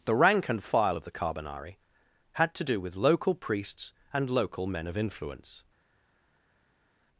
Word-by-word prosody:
The 110 - +3
rank 190 - +6
and 110 -5 -1
file - - +3
of - - -7
the - - -12
Carbonari 70 -2 -6 0.6
had 165 +1 +2
to 170 - -3
do 125 -7 +1
with 90 -1 -8
local 170 - +4
priests 100 -8 -5 0.2
and 140 -2 0
local 100 -7 0
men 85 -4 -4
of 85 - -7
influence. 105 -2 -6
105 Hz, 150 wpm, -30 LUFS, 90-140 Hz, 0.6 s, rank